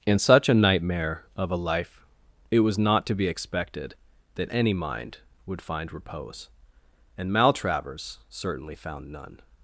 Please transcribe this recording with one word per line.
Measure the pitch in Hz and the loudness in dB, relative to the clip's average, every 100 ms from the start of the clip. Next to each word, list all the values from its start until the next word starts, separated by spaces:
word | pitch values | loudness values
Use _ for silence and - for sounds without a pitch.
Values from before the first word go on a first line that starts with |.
In | - 101 | 2 2
such | - 131 - | 8 6 8
a | |
nightmare | 113 101 95 87 87 80 80 - - | 6 6 4 0 -2 -2 -6 -10 -6
of | 87 | -4
a | 87 | -2
life | 170 85 87 - _ _ _ _ _ | -2 -2 -4 -14 _ _ _ _ _
it | 117 | 4
was | 107 101 | 4 2
not | 107 107 - | 2 2 0
to | |
be | 101 92 | -2 -2
expected | 80 - 90 85 - 67 - _ _ _ - | -4 -6 -6 -6 -10 -12 -14 _ _ _ -8
that | 90 | -4
any | 120 113 | 0 0
mind | 92 76 57 57 - _ _ - | 0 -4 -8 -12 -16 _ _ -10
would | 90 | -10
find | - 80 80 | -6 -8 -6
repose, | 78 - 76 64 - - _ - _ _ _ _ - | -12 -12 -12 -12 -16 -20 _ -20 _ _ _ _ -10
and | 92 | -2
Maltravers | 107 127 131 95 78 69 67 - - _ | 4 4 4 -2 -2 -6 -12 -14 -18 _
certainly | - 95 73 78 73 | -10 -8 -8 -10 -12
found | 82 73 71 | -12 -12 -12
none. | 73 - - _ _ | -14 -16 -20 _ _